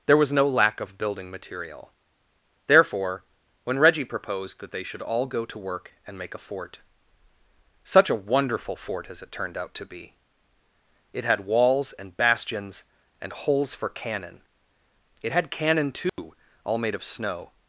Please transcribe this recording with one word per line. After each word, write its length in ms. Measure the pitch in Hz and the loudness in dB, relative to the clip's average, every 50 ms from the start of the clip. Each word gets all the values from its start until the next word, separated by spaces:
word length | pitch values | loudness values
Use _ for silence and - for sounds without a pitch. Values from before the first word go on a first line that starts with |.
| _ | _
There 120 | - 143 | 6 6
was 140 | 151 151 127 | 6 6 4
no 160 | 143 143 139 143 | 4 2 4 4
lack 300 | 131 123 104 107 - - | 6 4 4 4 4 -2
of 180 | 110 - 101 | -8 -10 -6
building 340 | 98 107 104 101 95 92 92 | -4 -4 -2 -2 -4 -8 -12
material 600 | 92 95 - - 98 90 85 80 73 67 - - _ _ _ _ _ _ _ _ _ _ _ _ _ _ _ | -12 -14 -12 -10 -10 -10 -10 -10 -12 -14 -16 -20 _ _ _ _ _ _ _ _ _ _ _ _ _ _ _
therefore 580 | - 139 160 160 - - 98 95 92 92 95 _ _ _ _ _ _ _ _ _ | 8 8 8 8 8 0 -2 -2 -2 -4 -6 _ _ _ _ _ _ _ _ _
when 160 | 120 127 135 | -4 2 6
Reggie 260 | 147 165 165 156 131 | 6 6 6 4 -6
proposed 540 | - 123 110 - - 101 95 95 95 - - | -6 -6 -8 -4 -4 -4 -4 -4 -8 -10 -14
that 120 | 101 90 | -14 -10
they 120 | - 92 92 | -8 -8 -8
should 180 | - - 95 | -8 -10 -8
all 240 | 92 - 113 120 135 | -4 -2 0 0 0
go 200 | 131 127 117 113 | 0 -2 -4 -4
to 140 | - - 110 | -4 -10 -8
work 340 | 95 95 90 90 _ - _ _ _ | -6 -6 -6 -6 _ -14 _ _ _
and 100 | - 101 | -14 -10
make 160 | 92 90 90 - | -10 -10 -10 -10
a 40 | |
fort. 420 | - - - 101 95 90 87 - - _ _ _ _ _ _ _ _ _ _ _ _ _ _ _ _ _ _ _ _ _ | -14 -10 -10 -8 -8 -8 -10 -14 -20 _ _ _ _ _ _ _ _ _ _ _ _ _ _ _ _ _ _ _ _ _
Such 260 | - - 190 196 - | 6 6 6 6 6
a 60 | 127 | 0
wonderful 600 | 107 92 101 120 139 139 127 117 101 - - 92 | -2 0 2 2 2 2 2 -4 -4 -4 -8 -10
fort 320 | - - - 98 90 87 - | -8 -6 -6 -6 -6 -6 -10
as 120 | 92 - | -14 -14
it 100 | 95 90 | -14 -14
turned 260 | - - 98 90 87 | -8 -8 -8 -6 -6
out 160 | 90 90 - _ | -6 -8 -8 _
to 100 | - 101 | -14 -12
be! 300 | 95 90 87 87 - _ _ _ _ _ _ _ _ _ _ _ _ _ _ _ _ _ _ _ _ | -12 -12 -16 -16 -18 _ _ _ _ _ _ _ _ _ _ _ _ _ _ _ _ _ _ _ _
It 140 | - 123 113 | -8 -4 0
had 200 | 120 110 101 98 | 0 0 0 0
walls 480 | 98 107 117 123 127 131 139 139 - - | 0 4 4 4 4 4 2 -2 -4 -10
and 220 | - 98 95 90 | -12 -14 -14 -2
bastions 680 | - 120 120 117 107 - - 117 104 101 98 95 - - _ _ _ _ _ _ _ | 2 4 4 4 2 -2 -6 -6 -6 -6 -8 -12 -16 -18 _ _ _ _ _ _ _
and 120 | - 98 - | -12 -12 -12
holes 420 | - - 147 143 139 143 131 - | -4 0 2 2 2 0 -2 -4
for 140 | - 113 101 | -6 -8 -8
cannon. 520 | - - - 120 110 101 92 87 92 92 _ _ _ _ _ _ _ _ _ _ _ _ _ _ _ _ | -8 -8 -8 -6 -6 -6 -8 -10 -16 -20 _ _ _ _ _ _ _ _ _ _ _ _ _ _ _ _
It 120 | - 113 | -6 -2
had 180 | 123 170 170 - | 0 0 -2 -2
cannon 420 | - - 156 156 160 160 147 139 | -8 -2 0 2 2 2 2 0
too, 420 | - - - 180 _ - 82 80 _ _ _ _ _ _ _ | -4 -4 -6 -4 _ -6 -14 -14 _ _ _ _ _ _ _
all 140 | - 110 | -2 -2
made 160 | 117 117 110 101 | 0 0 -2 -2
of 100 | 92 - | -4 -8
snow. 480 | - - - 113 104 90 87 87 - _ _ _ | -10 -8 -6 -4 -4 -4 -6 -10 -14 _ _ _